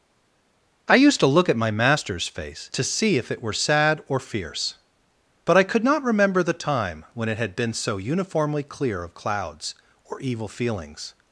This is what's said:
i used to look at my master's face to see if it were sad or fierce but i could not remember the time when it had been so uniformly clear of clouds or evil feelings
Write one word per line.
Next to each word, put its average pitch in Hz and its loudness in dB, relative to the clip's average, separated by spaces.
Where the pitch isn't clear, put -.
i 196 8
used 277 6
to 151 6
look 170 4
at 147 2
my 113 0
master's 110 0
face - -12
to - -2
see 208 0
if 117 -4
it 117 -6
were 110 -4
sad 151 0
or 135 -2
fierce - -6
but 170 4
i 190 8
could 214 0
not 285 2
remember 202 2
the 165 -2
time 120 -4
when 113 -2
it 107 -2
had 104 -4
been 117 -2
so 107 -4
uniformly 151 -2
clear 104 -4
of 82 -16
clouds 92 -6
or - -12
evil 113 -6
feelings 95 -6